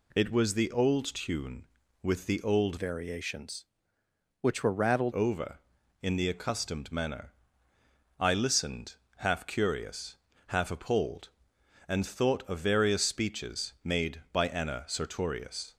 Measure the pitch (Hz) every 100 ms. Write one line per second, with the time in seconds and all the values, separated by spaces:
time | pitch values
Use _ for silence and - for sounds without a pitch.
0 | _ - 107 117 113 104 113 120 131 139
1 | 135 - - 80 65 62 - _ _ _
2 | 92 90 - 101 110 104 101 87 92 85
3 | 87 85 - 78 - - _ _ _ _
4 | _ _ _ _ 131 - 113 98 107 123
5 | 123 - 113 92 64 - _ _ _ _
6 | 95 92 90 90 - 117 - 80 69 82
7 | 80 65 - _ _ _ _ _ _ _
8 | _ _ 92 92 131 - 71 62 - -
9 | _ _ 98 87 - - 101 67 52 -
10 | - - _ _ - 90 87 85 - 117
11 | 67 58 - _ _ _ _ _ - 95
12 | 95 - 127 131 - 87 95 104 107 101
13 | - - 110 - 62 - - - 85 87
14 | 80 78 - 92 87 85 80 64 - -
15 | 78 - 87 64 62 - -